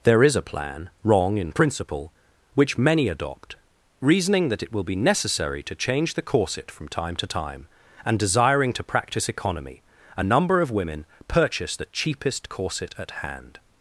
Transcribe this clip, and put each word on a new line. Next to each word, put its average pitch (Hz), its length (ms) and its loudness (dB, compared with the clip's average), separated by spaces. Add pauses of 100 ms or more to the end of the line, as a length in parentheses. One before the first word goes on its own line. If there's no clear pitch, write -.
There 117 200 8
is 143 120 6
a 92 60 2
plan, 73 480 -8 (140)
wrong 101 340 4
in 85 140 -4
principle, 82 600 0 (440)
which 139 220 4
many 151 300 2
adopt. 73 480 -6 (460)
Reasoning 180 480 2
that 104 140 -2
it - 100 -10
will 101 100 -2
be 92 120 -4
necessary 92 680 0
to - 120 -10
change 143 400 -2
the - 80 -4
corset - 480 -2
from - 160 -12
time 85 300 -4
to - 100 -6
time, 71 400 -8 (360)
and 113 140 2
desiring 120 560 2
to - 100 -8
practice - 460 -2
economy, 78 540 -6 (340)
a 92 60 -2
number 170 400 4
of 135 100 0
women 82 340 -2 (220)
purchase - 480 0
the - 140 -8
cheapest - 600 -4
corset - 520 -6
at 90 120 -10 (120)
hand. 65 360 -12 (220)